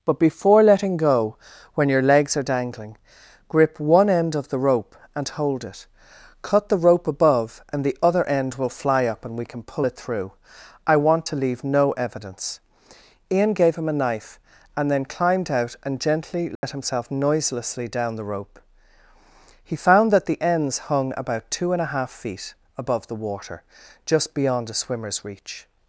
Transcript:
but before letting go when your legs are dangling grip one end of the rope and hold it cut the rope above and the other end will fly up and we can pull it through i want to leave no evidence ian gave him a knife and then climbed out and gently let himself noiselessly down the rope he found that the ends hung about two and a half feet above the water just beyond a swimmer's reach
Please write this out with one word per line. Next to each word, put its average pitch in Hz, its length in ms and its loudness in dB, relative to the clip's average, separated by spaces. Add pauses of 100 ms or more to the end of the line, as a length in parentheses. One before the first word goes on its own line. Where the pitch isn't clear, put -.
but 165 160 0
before 196 440 6
letting 196 340 4
go 131 400 2 (380)
when 147 120 2
your 135 140 2
legs 143 340 4
are 139 140 -4
dangling 120 480 -6 (540)
grip 156 300 2
one 170 280 6
end 165 260 2
of 143 140 -4
the 135 100 -4
rope 127 380 0 (180)
and 143 140 -6
hold 139 380 -4
it - 200 -16 (560)
cut - 280 0
the 202 80 2
rope 170 280 4
above 139 560 2 (100)
and 143 120 -4
the 139 180 -2
other 175 220 2
end 131 300 -2
will 127 160 -4
fly 135 360 0
up 110 200 -6
and 113 120 -8
we 120 60 -6
can 117 180 -12
pull - 240 -4
it 127 140 -2
through 101 360 -6 (520)
i 156 120 4
want 156 300 2
to 151 120 -6
leave 131 260 -2
no 139 300 2
evidence 110 680 -8 (720)
ian 202 220 2
gave 170 240 4
him 160 120 -4
a 151 100 -2
knife 120 420 -4 (360)
and 147 140 0
then 139 140 0
climbed 180 440 0
out 123 360 -2
and 135 160 -4
gently 160 500 -2
let - 220 -10
himself 131 360 -6
noiselessly 139 800 -2
down 117 300 -4
the 107 120 -8
rope 101 300 -8 (1040)
he 165 140 -8
found 202 340 4
that 202 160 2
the - 160 -4
ends 160 480 -2
hung 135 260 -2
about 120 360 -6
two 180 200 -4
and 175 80 -2
a 143 120 -6
half 131 180 -6
feet - 440 -12 (220)
above 120 300 -4
the 117 80 -8
water 101 480 -8 (420)
just - 300 0
beyond 127 360 -2
a 107 40 -14
swimmer's 113 500 -8
reach - 440 -14 (200)